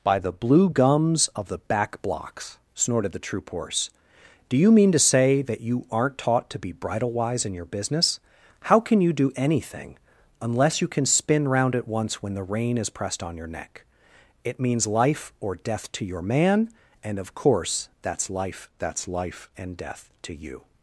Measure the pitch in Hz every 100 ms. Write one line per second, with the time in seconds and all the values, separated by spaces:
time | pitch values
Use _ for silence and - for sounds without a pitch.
0 | 101 98 92 85 117 147 190 151 127 147
1 | 160 165 - - 101 92 _ 107 104 -
2 | 101 78 78 - - - _ - - 117
3 | 98 - - 101 - 90 76 - - _
4 | _ _ - _ _ 127 202 226 196 156
5 | - 131 131 139 135 110 117 123 - 110
6 | 135 131 - 117 - - 95 82 90 104
7 | 123 117 117 123 107 90 85 101 104 151
8 | 170 - _ _ _ _ - 214 220 220
9 | 175 143 135 - 139 147 - - - -
10 | _ _ _ _ 113 120 151 - 170 -
11 | 131 - - 151 143 131 131 123 110 110
12 | 110 - 101 98 92 107 120 120 104 -
13 | 95 - 90 85 82 82 - - _ _
14 | _ - _ _ 120 127 127 120 110 107
15 | 131 151 - _ 104 90 - 107 - -
16 | 101 90 92 135 180 208 226 _ _ _
17 | 107 98 92 - 147 101 80 - - _
18 | - 82 - 92 95 - - _ 82 78
19 | - 90 90 - - - 92 87 85 -
20 | - _ - 78 76 64 _ _